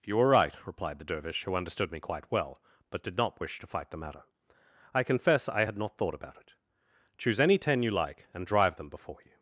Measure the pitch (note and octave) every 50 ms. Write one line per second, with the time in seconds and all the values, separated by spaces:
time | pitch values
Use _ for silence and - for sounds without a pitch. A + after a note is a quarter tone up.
0 | _ G2+ G2+ A2 B2 C3+ C3+ A2+ E2 D2 - - - - - - F2+ D#2 D2 C#2+
1 | D#2 - E2+ D#2 D2 E2 D#2+ - - G2 F#2 F2+ F2+ E2+ - - G2+ D#2+ E2 D#2+
2 | - - E2+ D#2 - _ B2+ G#2 D#2 C2+ C2+ _ _ _ _ _ _ _ - -
3 | - A2 F2 G#2+ A#2 G#2+ - - - - - - - - - F2 - _ E2 D#2+
4 | D#2+ D#2 C#2 D2 - _ _ _ _ _ _ _ _ _ _ _ - - - C3
5 | B2+ - C3+ B2 - F3 D#3 C#3 - - A2+ G#2+ A2 G#2+ G#2 G2+ G#2+ G#2 _ -
6 | G#2 E2+ D2+ - - - - - - - _ _ _ _ _ _ _ _ _ _
7 | _ _ _ - - A#2+ G#2+ G#2 C#3 F3 G3 F#3+ - D3+ C#3 B2 A#2+ A2+ G2+ F2
8 | D#2 C#2+ - - - _ - F2 F2+ - G#2 G#2 G2 F2+ E2 - D2+ C#2+ - -
9 | - - D2+ - _ _ _ _